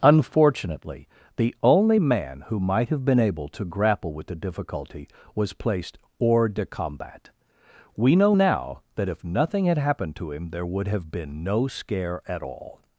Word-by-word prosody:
"Unfortunately 145 - +4 0.3
the 115 +1 0
only 220 +3 +7
man 100 - 0
who 110 -2 -3
might 95 +5 0
have 150 -4 -1
been 130 -2 +5
able 85 -11 0
to 100 +7 -7
grapple 100 -2 0
with 75 0 -11
the 90 - -7
difficulty 80 -4 -8 0.3
was 105 -2 -1
placed 95 -4 -4 0.2
hors 115 -1 +4
de 105 - -4
combat. 70 - -9 0.7
We 125 +8 +5
know 205 +2 +6
now 195 -1 +2
that - - -2
if - - -8
nothing 155 - 0
had 175 -2 +3
happened 145 - -1
to 80 -4 -8
him 80 +4 -8
there 85 +2 -6
would 95 +3 -3
have 100 -6 -4
been 75 -2 -8
no 105 +8 0
scare 95 -8 -5
at - - -6
all. 65 -1 -12
105 Hz, 170 wpm, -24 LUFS, 85-135 Hz, 0.7 s, only